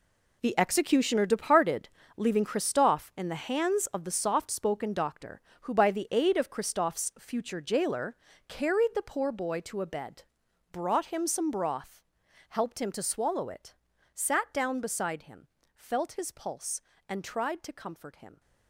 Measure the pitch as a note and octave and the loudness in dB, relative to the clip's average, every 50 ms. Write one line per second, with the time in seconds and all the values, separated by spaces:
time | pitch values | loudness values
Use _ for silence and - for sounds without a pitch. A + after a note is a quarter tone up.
0 | _ _ _ _ _ _ _ _ - A#3 - - F3+ - - F4+ D#4 - D4+ C4+ | _ _ _ _ _ _ _ _ -2 2 4 2 2 4 2 0 4 4 4 4
1 | B3 - A#3+ G#3+ G#3 F#3 A3+ G#3+ - - D4 E4 C#4+ F3 C#3 A2 - - _ _ | 4 4 2 2 4 4 2 0 6 8 8 8 8 6 0 -2 -4 -10 _ _
2 | - _ - - G#3 A#3 G#3 G#3+ G#3+ - - G#3 - - - C#4+ C#4 A#3 D3+ D#3 | -20 _ -8 0 0 2 2 2 0 0 -2 -2 -2 2 4 6 6 6 4 2
3 | - - _ - F#3 E3+ E3 D#3 - - B3 D4 E4 F4+ G4 G#4 - - - F#3+ | -2 -14 _ -6 -4 -4 -4 -6 -4 -4 -2 0 0 0 0 0 -2 -2 -6 -6
4 | E3 F3+ - - - G#3 G#3 D4+ - - - - - G#3 G#3 G#3 A#3 G#3+ G3+ F#3 | -6 -4 -4 -2 0 2 0 0 0 -2 -8 -2 0 0 0 0 -2 -4 -2 -2
5 | D#3+ D3+ - - - A#2+ - - _ _ - _ - - A#3+ G#3 G3+ G#3 G3 G#3 | -2 -2 -4 -10 -16 -16 -16 -16 _ _ -20 _ -8 0 4 6 6 6 4 0
6 | - - - A3+ D4 F4+ F#4 F4 - - - - G#3 - - G3+ F3 E3 E3 - | -4 0 0 2 4 4 4 4 0 0 -4 -6 -4 -4 -2 0 -2 -2 -2 -4
7 | - - _ - - - - A#3+ A3+ - F#3+ E3+ D3 - G3+ C#4+ F#4 D4+ C#3 B2 | -6 -6 _ -10 -12 -6 -6 -6 -6 -6 -8 -8 -4 0 0 0 2 0 -2 -2
8 | C3 G3+ - _ _ - - _ _ - - - C4+ D#4 F#4 G#4 A#4 A4+ A4+ G#4 | -4 -6 -8 _ _ -20 -20 _ _ -16 -6 -4 -2 0 2 2 2 2 0 -4
9 | G#4 - - C#4+ C4+ C#4 A#3+ G3 F3+ E3+ E3 E3+ E3+ - - G3 F#3+ E3+ - D3 | -6 -4 -4 -2 -2 -2 -2 -4 -4 -4 -4 -4 -6 -6 -6 -6 -6 -4 -6 -8
10 | C3 A2+ - - - _ _ _ _ _ _ _ _ _ - F3 F3 F3 G#3+ C4 | -8 -10 -14 -20 -20 _ _ _ _ _ _ _ _ _ -10 -6 0 2 2 2
11 | A3+ - - E4 E4+ E4 - - E4 D#4 B3 G3 F3+ D#3 C#3 C3+ - - - _ | 0 -2 -4 -4 -2 -2 -2 0 -2 -2 0 0 0 -2 -2 -4 -8 -14 -20 _
12 | _ _ _ _ _ _ _ - _ _ - A3+ A#3 A#3+ - - C4 G3+ F#3+ - | _ _ _ _ _ _ _ -20 _ _ -2 -2 -2 -2 -2 -6 -6 -6 -4 -4
13 | F3+ - - - A3 D4 - - D#3+ G#2+ F2+ - _ - _ _ _ _ _ _ | -6 -4 -2 -2 -2 0 0 -2 -4 -6 -10 -12 _ -20 _ _ _ _ _ _
14 | _ _ _ - - - C#4 F#4 A#4 _ - C#4 B3+ C4 C4 B3+ A#3 A3 - - | _ _ _ -6 -2 0 2 0 0 _ -4 -2 -2 -2 -2 -4 -4 -4 -4 -2
15 | G3 E3+ D#3+ D3+ - D3 A2 E2 - _ _ _ _ _ _ _ - - A#3 B3 | -2 -4 -4 -6 -10 -18 -20 -20 -20 _ _ _ _ _ _ _ -6 -2 -2 -2
16 | D#4 B3 - - F4 - _ - - F#3 C3+ - - - - - _ _ _ _ | -2 -2 -6 -8 -8 -10 _ -8 -8 -8 -8 -8 -8 -8 -8 -8 _ _ _ _
17 | _ - F#3+ G3 F#3 - - A3+ A3+ C#4 E4+ F4 - - - - - F#3+ E3 _ | _ -8 -8 -8 -8 -6 -6 -4 -4 -4 -4 -8 -10 -16 -16 -12 -12 -12 -12 _
18 | - D3 - _ - G2 - _ _ _ _ _ _ | -16 -20 -18 _ -20 -20 -20 _ _ _ _ _ _